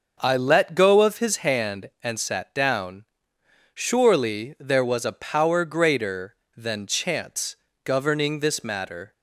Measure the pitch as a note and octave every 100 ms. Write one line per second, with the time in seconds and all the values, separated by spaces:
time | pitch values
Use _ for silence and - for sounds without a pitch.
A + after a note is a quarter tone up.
0 | _ _ B2+ C3 C3 E3 - E3+ F#3+ G3+
1 | G#3+ G3+ A#3 - D#3+ B2+ G#2+ G2 - _
2 | A#2+ A2+ - G2 - - C#3 A2+ F#2 F#2+
3 | _ _ _ _ _ _ _ - - B3
4 | B3 E3+ A#2 G#2 A#2+ - C3+ C3+ B2 A#2+
5 | A2+ G2+ - D3+ E3 F3 E3 D#3+ E3 C3
6 | G#2 F#2+ F#2+ _ _ - A2+ G#2+ G2 -
7 | - C#3+ E2+ - - - _ _ - C3
8 | C#3+ D3+ D3 D3+ D3+ - A2+ G2+ F#2+ E2+
9 | G2 _